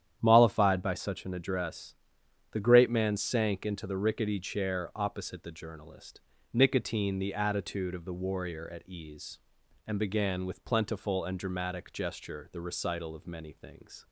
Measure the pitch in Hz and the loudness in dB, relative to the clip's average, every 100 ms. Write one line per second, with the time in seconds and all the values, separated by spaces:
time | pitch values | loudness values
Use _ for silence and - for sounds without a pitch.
0 | _ _ 113 117 117 - 101 95 95 90 | _ _ 8 10 8 6 4 4 0 -2
1 | - 92 98 90 87 92 85 - - _ | -4 -6 -6 -6 -2 -2 -4 -8 -18 _
2 | _ _ _ _ _ 110 104 120 123 117 | _ _ _ _ _ -2 10 10 10 4
3 | 107 104 - 120 107 98 104 101 92 95 | 2 0 0 0 2 0 -2 -4 -4 0
4 | 107 107 104 101 - 104 95 92 85 - | 0 0 -2 -2 -4 -2 -2 -2 -6 -4
5 | 104 - - 87 87 80 82 80 78 - | -4 -4 -10 -10 -12 -12 -12 -12 -16 -18
6 | - - _ _ _ 117 135 127 - 110 | -20 -20 _ _ _ 2 4 4 0 -2
7 | 101 95 98 90 104 101 98 101 92 87 | 0 0 -2 -2 -2 -2 -4 -4 -4 -4
8 | 85 90 92 95 90 80 82 82 - 90 | -8 -4 -4 -2 -4 -6 -10 -12 -12 -12
9 | 78 76 - - _ _ _ - - 104 | -12 -12 -14 -16 _ _ _ -16 -6 -2
10 | 104 107 101 92 92 - - 113 107 107 | 0 0 0 0 -4 -6 -2 0 0 -4
11 | - 92 87 92 95 90 90 90 - - | -2 -2 -2 -4 -4 -4 -4 -6 -10 -6
12 | 87 - - 76 73 87 87 - 90 85 | -6 -6 -10 -10 -10 -8 -8 -4 -4 -4
13 | 82 80 85 82 78 - 73 73 - - | -6 -10 -10 -10 -12 -14 -18 -18 -20 -20
14 | _ | _